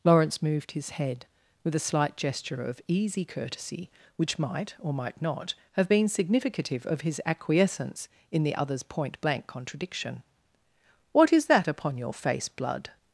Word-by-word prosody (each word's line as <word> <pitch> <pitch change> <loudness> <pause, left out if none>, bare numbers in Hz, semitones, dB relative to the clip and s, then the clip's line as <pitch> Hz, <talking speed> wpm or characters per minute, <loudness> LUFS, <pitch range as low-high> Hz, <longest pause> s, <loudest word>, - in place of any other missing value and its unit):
Lawrence 165 -2 +7
moved 155 -2 -1
his 150 -2 -6
head 130 -5 -4 0.4
with 165 -1 -1
a - - +3
slight 150 -1 +1
gesture 130 -3 -3
of 120 - -6
easy 195 +2 0
courtesy, 175 +2 -8 0.3
which 165 0 0
might, 180 +7 -3
or 155 - -4
might 130 +2 -5
not, 160 -2 -2 0.2
have 190 0 +2
been 210 +2 +6
significative 200 - 0
of 160 -3 -2
his 160 -1 -2
acquiescence 165 +3 +1 0.2
in 160 -2 +2
the 145 -1 +1
other's 140 -3 -2
point 155 -4 -5
blank 150 -5 0
contradiction. 130 +9 -7 0.9
"What 320 +2 +8
is 315 -2 +7
that 240 - +6
upon 150 -2 -3
your 120 -1 -5
face - - -1
blood?" - - -5
160 Hz, 160 wpm, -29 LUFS, 145-185 Hz, 0.9 s, What